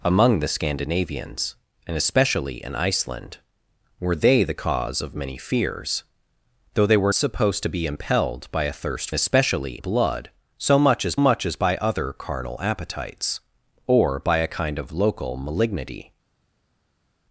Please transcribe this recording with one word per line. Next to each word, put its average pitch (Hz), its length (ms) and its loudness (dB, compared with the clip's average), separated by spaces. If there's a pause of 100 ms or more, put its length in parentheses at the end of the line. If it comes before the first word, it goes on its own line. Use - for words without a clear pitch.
Among 98 360 4
the 76 80 0
Scandinavians 82 1080 -4 (320)
and 85 100 -4
especially 76 640 0
in 67 120 -8
Iceland, 62 640 -4 (640)
were 90 160 0
they 117 280 4
the 76 120 -2
cause 65 460 -2
of 69 120 -8
many 67 240 -6
fears, - 680 -4 (720)
though 104 140 4
they 107 100 6
were 101 160 4
supposed 110 480 0
to - 80 -2
be 82 160 -2
impelled 73 680 -2
by 78 120 -2
a 71 80 -2
thirst - 420 -6
especially 73 640 0
blood 92 540 -2 (260)
so - 220 4
much 139 260 4
as 90 140 0
much 139 260 4
as 85 120 -2
by 92 220 2
other 78 360 -2
carnal 62 480 -6
appetites, - 760 -6 (460)
or 85 340 4
by 82 180 2
a 82 100 2
kind 76 300 -2
of 67 140 -8
local 78 440 0
malignity. 71 760 -4 (1200)